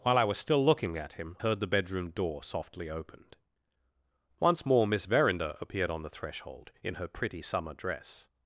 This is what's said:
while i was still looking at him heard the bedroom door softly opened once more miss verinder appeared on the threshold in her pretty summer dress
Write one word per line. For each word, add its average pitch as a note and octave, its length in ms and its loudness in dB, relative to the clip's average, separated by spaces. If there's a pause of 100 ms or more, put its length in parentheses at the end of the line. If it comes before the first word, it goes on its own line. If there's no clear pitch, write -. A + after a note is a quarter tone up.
while B2 140 4
i A#2+ 60 6
was G#2 160 2
still C#3+ 260 4
looking G2 320 4
at D2 160 -8
him E2 240 -8
heard A2 220 0
the G2 140 0
bedroom F#2 380 0
door E2 320 -2
softly E2+ 460 -8
opened - 460 -10 (1040)
once E3+ 240 2
more B2+ 220 6
miss G#2 220 -2
verinder F#2+ 520 2
appeared F2+ 300 -2
on D#2+ 140 -4
the D#2 60 -8
threshold - 600 -12 (140)
in F#2+ 120 -6
her E2+ 120 -6
pretty F#2+ 340 -6
summer D#2+ 320 -4
dress - 540 -8 (180)